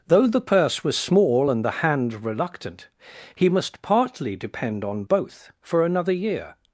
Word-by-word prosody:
Though 200 Hz, +9 st, +6 dB
the 255 Hz, +2 st, +1 dB
purse 190 Hz, -8 st, +2 dB
was -, -, 0 dB
small 145 Hz, -9 st, +3 dB
and 115 Hz, -4 st, -1 dB
the 120 Hz, -, -2 dB
hand 125 Hz, -9 st, 0 dB
reluctant, 115 Hz, +11 st, -7 dB, 0.5 s
he 185 Hz, 0 st, +4 dB
must 185 Hz, 0 st, -2 dB
partly 235 Hz, -, 0 dB
depend 110 Hz, 0 st, -6 dB
on 100 Hz, 0 st, -5 dB
both 190 Hz, -, -2 dB
for 165 Hz, -1 st, +1 dB
another 180 Hz, +2 st, 0 dB
year. 200 Hz, +4 st, -4 dB
170 Hz, 160 wpm, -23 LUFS, 115-190 Hz, 0.5 s, Though